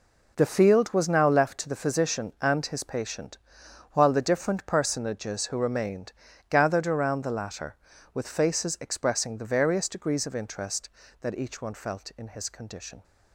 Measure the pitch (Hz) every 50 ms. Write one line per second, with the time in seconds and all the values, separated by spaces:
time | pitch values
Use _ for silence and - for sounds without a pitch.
0 | _ _ _ _ _ _ _ - 151 - - - 190 196 208 226 233 - - 190
1 | 165 170 170 156 151 147 143 143 135 131 - - - 143 139 - - 151 131 160
2 | 165 156 - - 110 92 _ _ - 139 143 151 147 - 151 139 - - - 123
3 | 110 - - - 139 - - _ _ _ - - - - - - - _ _ 147
4 | 147 143 131 139 127 - 180 - - - 196 185 _ - - 156 135 - - 127
5 | 117 113 110 - - 107 104 107 - - - 123 123 120 123 120 110 101 95 92
6 | 92 - _ _ - - - _ _ _ - 143 147 156 175 170 165 170 160 147
7 | 143 135 139 139 131 131 120 110 101 101 - - 78 73 - _ _ _ - -
8 | - _ _ 123 - - - - 156 165 160 - - 170 165 _ - _ - -
9 | - 127 117 - - 123 113 110 113 110 123 127 139 156 180 190 - - - -
10 | - 156 147 143 - 139 127 120 107 107 - - 98 98 - - - - _ _
11 | - - _ _ - 120 104 - 127 120 - - 123 110 104 - - 110 98 98
12 | _ - - - 113 110 - 110 - - - - 117 104 - 90 - - - -
13 | _ _ _ _ _ _